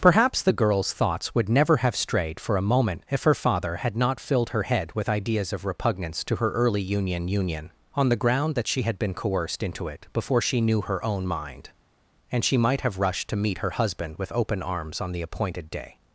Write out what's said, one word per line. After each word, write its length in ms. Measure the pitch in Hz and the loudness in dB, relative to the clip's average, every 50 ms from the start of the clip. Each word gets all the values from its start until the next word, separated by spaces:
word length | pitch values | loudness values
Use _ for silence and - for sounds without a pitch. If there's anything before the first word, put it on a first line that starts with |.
Perhaps 400 | - 185 160 208 240 254 - - | 8 8 8 8 4 4 0 2
the 120 | - - 113 | 2 2 4
girl's 400 | - 117 107 101 98 95 - - | 4 4 4 4 2 0 -2 0
thoughts 420 | - 117 95 82 - - - - | 0 0 0 0 -2 -6 -2 0
would 120 | 117 107 | 0 2
never 300 | 95 113 131 151 156 160 | 4 4 4 6 6 4
have 180 | 127 - 123 107 | 4 4 0 0
strayed 440 | - - - - 101 85 80 82 - | 0 -4 0 0 0 0 -2 -6 -6
for 180 | - - 104 | -2 0 0
a 100 | 95 95 | 2 2
moment 360 | 104 117 131 127 104 87 98 - - | 4 4 4 2 2 -2 -4 -6 -4
if 100 | 143 131 | -4 2
her 140 | - 160 143 | 4 2 2
father 400 | - - 127 104 90 87 85 85 | 4 2 2 2 2 0 -4 -4
had 200 | 87 - 120 98 | -2 -4 -2 0
not 240 | 113 123 123 131 - | 0 0 0 0 -4
filled 300 | - - 143 123 120 - | -2 0 2 2 2 2
her 140 | - 110 101 | 0 -2 0
head 280 | - 127 101 85 80 - | 0 0 -2 -2 -4 -4
with 120 | 110 107 | -4 0
ideas 460 | - 107 104 98 113 113 107 98 - 104 | 0 0 0 0 0 0 0 0 -2 -4
of 100 | 87 92 | -4 -4
repugnance 600 | 98 90 - - 120 101 92 90 80 85 - - | -4 -4 0 0 0 0 0 -6 -6 -6 -8 -2
to 140 | - - | -2 -2
her 140 | 90 117 107 - | 0 0 -2 0
early 280 | 110 120 120 101 104 | 2 0 2 2 0
union 460 | 98 92 101 101 98 92 90 87 87 | -2 0 0 0 0 0 0 -2 -2
union, 440 | 90 101 101 95 90 80 78 80 85 _ _ _ _ - | -2 0 0 0 0 -2 -4 -8 -12 _ _ _ _ -2
on 160 | 143 139 131 | 0 2 2
the 60 | 120 | 2
ground 400 | 110 123 117 123 139 147 160 143 | 2 2 0 2 2 0 -2 -2
that 100 | 131 113 | -2 -2
she 160 | - - 135 | -2 -2 0
had 160 | 110 113 104 | 0 -2 -2
been 160 | - 110 98 92 | -2 -2 -4 -2
coerced 480 | - - 104 95 92 85 80 - - | -2 -2 0 0 0 -2 -2 -4 -4
into 260 | 107 92 82 - 92 | -4 -6 -4 -6 -6
it 200 | 78 73 - - - | -8 -8 -10 -16 -6
before 300 | _ 117 - - 135 120 | _ -6 -2 2 2 2
she 180 | - - 131 120 | 2 2 0 2
knew 220 | 113 113 110 107 | 2 4 2 2
her 240 | 95 - 98 90 - | 0 -2 -4 -2 -2
own 220 | 113 104 95 92 | -2 -2 -2 -2
mind; 420 | 92 85 78 76 71 - - - - _ _ _ _ _ _ _ _ _ _ _ _ | -2 -2 -4 -4 -8 -12 -14 -18 -20 _ _ _ _ _ _ _ _ _ _ _ _
and 140 | - 123 117 | -4 -2 0
she 140 | - 139 120 | 2 2 4
might 240 | 117 120 135 139 | 4 2 2 0
have 160 | - 117 95 95 | 0 -2 0 0
rushed 300 | 98 92 90 - - - | 0 0 0 -4 -4 -4
to 80 | - | -2
meet 280 | 101 104 107 92 - - | 0 0 0 -2 -2 -4
her 60 | - | -4
husband 480 | - - 117 104 87 - 82 78 78 82 | 0 0 0 0 0 -4 -6 -8 -4 -6
with 120 | 95 - | -6 -2
open 300 | 87 120 110 - 107 98 | 0 -2 0 0 -2 -2
arms 380 | 78 92 92 87 78 78 78 - | -2 -4 -4 -4 -4 -6 -6 -6
on 120 | 98 90 | -4 -4
the 100 | 90 87 | -2 -4
appointed 480 | 82 - - - 107 95 82 87 78 78 | -4 -6 -4 -4 -4 -2 -4 -6 -8 -8
day. 260 | - 78 - - - _ _ _ | -8 -10 -10 -10 -16 _ _ _